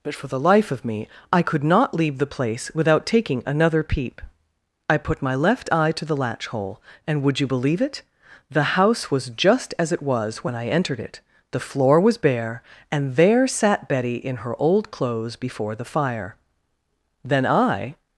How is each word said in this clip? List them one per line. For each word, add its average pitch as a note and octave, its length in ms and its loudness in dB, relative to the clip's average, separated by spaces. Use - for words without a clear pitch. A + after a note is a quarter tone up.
But C#3+ 120 -8
for - 120 -12
the C3 120 -4
life G3 320 4
of C3 140 -6
me, A2 220 -6
I F3 100 4
could D#3 220 0
not F#3 300 2
leave D#3 240 -2
the C#3 80 -2
place A#2+ 480 -6
without D#3 320 2
taking A3 400 0
another D#3 380 0
peep. - 380 -6
I D3+ 80 2
put - 240 -4
my C3 140 -2
left F3 360 0
eye D#3+ 220 2
to - 120 -8
the D3+ 120 -2
latch A#2+ 300 -4
hole G2+ 340 -8
and D3+ 160 -2
would C#3 160 2
you C#3+ 80 0
believe C3+ 360 0
it? D4 220 -4
the D3 280 0
house G#3 320 2
was B2+ 180 -2
just F#3 480 0
as E3 160 0
it - 80 -4
was A2+ 380 -2
when B2 160 -6
I A#2 140 -6
entered C#3+ 300 0
it; - 220 -12
the B2+ 80 -4
floor C#3 420 4
was A3 160 4
bare, A#2+ 460 -2
and C#3 260 -2
there A3 320 6
sat - 420 0
Betty B2 260 -2
in B2+ 220 -6
her A2+ 220 -8
old F#3+ 320 2
clothes A#2 460 -4
before A2 380 -6
the A#2 100 -10
fire. A#2+ 520 -4
Then C3 200 2
I C3+ 520 0